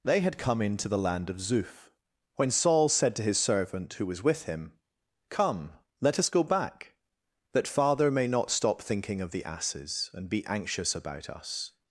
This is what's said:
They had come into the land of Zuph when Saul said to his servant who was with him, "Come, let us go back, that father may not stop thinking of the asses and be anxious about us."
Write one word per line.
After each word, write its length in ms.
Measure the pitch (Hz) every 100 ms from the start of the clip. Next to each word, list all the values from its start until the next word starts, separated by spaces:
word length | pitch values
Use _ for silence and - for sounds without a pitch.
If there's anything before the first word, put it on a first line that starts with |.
They 180 | - 190
had 160 | 185 -
come 240 | 127 113
into 280 | 104 101 -
the 80 | 101
land 320 | 92 90 90
of 80 | 92
Zuph 540 | 95 120 92 - - _ _ _ _
when 140 | - 131
Saul 400 | - 175 160 151
said 260 | - 127 107
to 60 |
his 140 | 107 98
servant 560 | - 101 92 92 90
who 120 | -
was 180 | 95 90
with 220 | 131 151
him, 340 | - 80 80 _ _ _ _ _ _
"Come, 440 | - 190 98 76 - _ _
let 180 | 139 147
us 120 | 180
go 140 | 180
back, 520 | 165 190 123 - - _ _ _ _ _ _
that 140 | 131 -
father 420 | - 143 139 147
may 180 | 135 123
not 220 | 123 -
stop 320 | - 113 -
thinking 400 | - 104 98 98
of 100 | 90
the 140 | 92
asses 640 | - 82 - 71 73 - -
and 160 | 87 92
be 160 | 107
anxious 500 | - 104 87 - 87
about 340 | 85 78 71 -
us." 440 | 73 - - - _ _